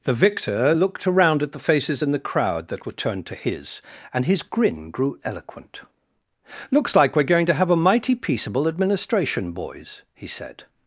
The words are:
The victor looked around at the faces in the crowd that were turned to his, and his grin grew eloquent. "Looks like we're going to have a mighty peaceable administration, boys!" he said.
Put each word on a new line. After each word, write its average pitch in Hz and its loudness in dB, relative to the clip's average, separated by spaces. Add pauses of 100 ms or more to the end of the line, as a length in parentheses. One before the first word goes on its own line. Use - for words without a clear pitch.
The 135 0
victor 131 2
looked 175 0
around 165 4
at 147 -4
the 143 -12
faces 151 0
in 143 0
the 143 0
crowd 90 -2
that - -8
were - -6
turned 95 -4
to 95 -10
his, - -6 (320)
and 127 0
his 180 0
grin 82 -2
grew 135 -2
eloquent. - -10 (880)
"Looks 269 2
like 143 6
we're 147 4
going 170 4
to 156 2
have 175 2
a 175 6
mighty 214 2
peaceable 131 -2
administration, 175 -2
boys!" 76 -12 (100)
he 95 -14
said. - -12 (200)